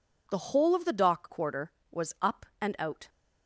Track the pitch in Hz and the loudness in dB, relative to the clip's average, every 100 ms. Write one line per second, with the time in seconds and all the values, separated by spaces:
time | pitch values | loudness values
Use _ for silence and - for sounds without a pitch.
0 | _ _ _ 190 - 277 330 359 349 202 | _ _ _ -8 0 4 4 2 0 2
1 | 180 170 - - 151 139 156 _ _ 165 | 2 2 -6 -6 -4 -4 -8 _ _ -6
2 | 165 - 196 - - _ 208 - 160 - | -6 -2 -2 -2 -18 _ -4 -2 -6 -8
3 | - _ _ _ | -16 _ _ _